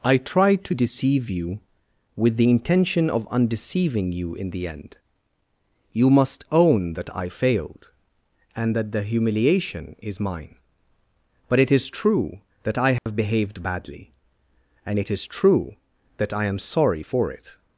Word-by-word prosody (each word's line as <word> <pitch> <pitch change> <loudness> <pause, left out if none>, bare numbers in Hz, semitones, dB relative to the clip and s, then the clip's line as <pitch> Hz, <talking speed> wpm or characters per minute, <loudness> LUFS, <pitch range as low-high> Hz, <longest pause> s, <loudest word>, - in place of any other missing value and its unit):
"I 130 +1 +5
tried 190 +8 +3
to 180 - -3
deceive 125 0 +1
you, 90 +1 -5 0.6
with 115 +1 +1
the 120 0 +4
intention 170 +8 +3
of 115 -8 -2
undeceiving 120 - 0
you 90 -1 -6
in 95 +1 -7
the 90 0 -6
end. 75 -3 -14 0.9
You 125 +4 +4
must 135 0 +4
own 150 - +4
that - - -9
I 90 -1 -5
failed 115 +3 -2 0.6
and 115 0 -2
that 110 -2 -3
the 105 -1 -2
humiliation 115 - 0
is 105 -3 -9
mine. 90 - -7 0.9
But 125 - +2
it 135 0 +4
is 135 -1 +6
true 200 - -1 0.2
that 110 - -3
I 130 +1 +3
have 115 -3 -5
behaved 105 -4 -2
badly; 90 -1 -8 0.7
and 105 0 -2
it 100 - -3
is 100 -2 0
true 195 - +2 0.4
that 105 0 -3
I 105 0 -2
am 100 -1 -3
sorry 75 - +2
for - - -2
it." - - -17
115 Hz, 150 wpm, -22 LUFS, 100-135 Hz, 0.9 s, is